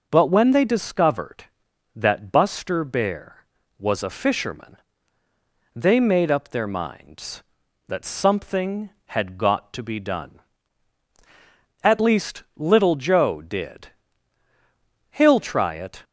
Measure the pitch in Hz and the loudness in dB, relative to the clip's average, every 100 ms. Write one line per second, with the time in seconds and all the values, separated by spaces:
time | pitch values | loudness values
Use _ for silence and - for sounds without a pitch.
0 | _ 156 151 190 247 277 262 226 - - | _ 4 4 4 4 2 2 -2 -4 0
1 | 160 110 73 - - _ _ _ _ 113 | 0 0 -10 -16 -20 _ _ _ _ -2
2 | 104 104 104 143 196 - - 170 147 123 | 0 0 2 2 2 -4 -6 -6 -4 -4
3 | 104 80 - - _ _ _ _ 101 101 | -4 -6 -14 -20 _ _ _ _ -4 -2
4 | 95 - 277 - 107 78 - - _ _ | -4 -4 -4 -2 -6 -12 -20 -20 _ _
5 | _ _ _ _ _ _ _ 117 165 240 | _ _ _ _ _ _ _ -2 2 4
6 | 240 180 165 143 - 123 104 95 78 - | 4 2 2 0 -2 -6 -4 -4 -6 -10
7 | 71 78 - - _ _ _ _ - 95 | -20 -18 -18 -18 _ _ _ _ -10 -10
8 | - - 196 202 - 190 185 202 214 _ | -10 0 2 2 -2 -4 -4 -8 -12 _
9 | _ 117 95 92 104 104 _ - 113 110 | _ -4 -4 0 0 0 _ -12 -8 -8
10 | 101 87 69 - _ _ _ _ _ _ | -6 -8 -8 -20 _ _ _ _ _ _
11 | _ _ _ _ _ _ _ _ 208 214 | _ _ _ _ _ _ _ _ 0 2
12 | 226 214 - - _ - 156 220 190 147 | 2 2 -2 -16 _ -10 2 2 4 0
13 | 131 185 127 78 82 98 73 - - _ | 0 2 2 -2 -8 -8 -8 -14 -20 _
14 | _ _ _ _ _ _ _ _ _ _ | _ _ _ _ _ _ _ _ _ _
15 | _ - 302 262 - 135 87 80 95 - | _ 4 6 6 2 -2 -2 -4 -12 -14
16 | - | -20